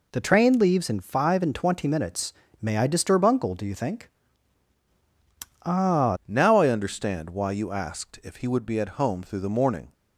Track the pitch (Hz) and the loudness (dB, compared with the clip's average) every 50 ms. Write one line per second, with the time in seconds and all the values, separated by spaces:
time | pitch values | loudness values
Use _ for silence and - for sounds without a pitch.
0 | _ _ - 156 - - 180 208 233 254 254 240 214 180 180 190 170 - 113 95 | _ _ -8 -6 2 4 4 6 6 6 6 6 4 4 4 2 0 -2 -4 -6
1 | - - - 131 143 160 185 190 180 156 120 - - 180 175 - - 143 151 156 | -6 -4 -2 0 2 2 2 2 0 -2 -2 0 0 0 0 0 -2 -2 0 0
2 | 110 87 - - - - _ _ _ _ _ _ 110 110 107 107 120 139 160 170 | -2 -4 -4 -8 -10 -10 _ _ _ _ _ _ -4 -2 0 2 2 2 0 -2
3 | - - 190 185 185 220 254 254 - 95 92 - 104 101 98 - 117 143 214 240 | 2 2 2 4 4 4 2 2 -2 -4 -4 -6 -6 -8 -6 -4 -6 -6 -6 -8
4 | - _ _ _ _ _ _ _ _ _ _ _ _ _ _ _ _ _ _ _ | -14 _ _ _ _ _ _ _ _ _ _ _ _ _ _ _ _ _ _ _
5 | _ _ _ _ _ _ _ _ - _ _ _ - 165 180 190 190 185 175 151 | _ _ _ _ _ _ _ _ -20 _ _ _ -4 -2 0 0 2 2 2 2
6 | 135 117 95 - _ - 101 123 160 214 226 208 165 135 117 107 98 95 - - | 2 2 0 -2 _ -4 0 2 4 6 6 6 4 4 2 0 -2 -6 -6 -6
7 | - 104 95 82 80 87 87 98 101 98 98 101 107 87 98 98 90 78 - - | -4 -4 -4 -4 -8 -8 -6 -4 -4 -4 -2 -4 -6 -4 -4 -4 -4 -6 -8 -12
8 | - _ - - - - - - - 123 127 123 110 117 113 110 104 95 - - | -14 _ -16 -18 -18 -18 -12 -8 -4 -2 -2 -2 -2 -2 -2 -2 -2 -4 -4 -2
9 | 143 120 95 90 98 - - 98 92 98 104 120 131 131 107 76 62 64 _ _ | -2 -2 -2 -4 -8 -8 -8 -6 -4 -2 0 0 0 0 0 -4 -10 -16 _ _
10 | _ _ _ | _ _ _